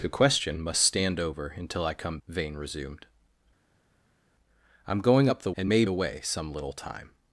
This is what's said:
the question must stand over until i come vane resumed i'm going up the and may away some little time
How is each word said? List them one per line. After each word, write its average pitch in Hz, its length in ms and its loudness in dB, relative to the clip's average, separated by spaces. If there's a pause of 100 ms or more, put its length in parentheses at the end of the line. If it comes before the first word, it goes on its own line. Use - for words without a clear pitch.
the - 80 -4
question 123 500 2
must 82 220 -2
stand 95 380 2
over 76 300 -4
until 87 360 -6
i 80 80 -2
come 85 240 -6 (100)
vane 82 280 -6
resumed 73 500 -10 (1800)
i'm 101 160 -2
going 127 260 6
up 131 140 2
the 98 160 -2
and 95 140 0
may 110 160 6
away 92 400 0
some 78 300 -4
little 71 180 -6
time - 400 -12 (220)